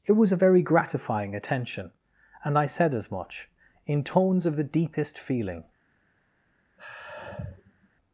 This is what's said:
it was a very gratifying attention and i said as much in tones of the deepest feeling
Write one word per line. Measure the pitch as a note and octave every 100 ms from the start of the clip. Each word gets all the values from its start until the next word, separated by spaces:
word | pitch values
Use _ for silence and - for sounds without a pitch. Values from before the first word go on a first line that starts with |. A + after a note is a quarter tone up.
it | -
was | G#3+ G#3+
a | F3+
very | F#3+ F3+
gratifying | D3+ E3 D#3 D3 - A2 G2+
attention | G2+ - C3+ A#2 - F2+ _ _ _ _ -
and | D3+ C#3+
i | D3
said | - E3+
as | B2 -
much | G2 F2 - - _ _ _
in | - D3
tones | C3 F#3 F#3+ F#3 E3+
of |
the | D3+
deepest | C#3 D#3+ D#3+ - D3 -
feeling | - B2+ G2 E2+ - _ _ _ _ _ _ _ _ _ _ _ - - - - - - - - _ _ _ _ _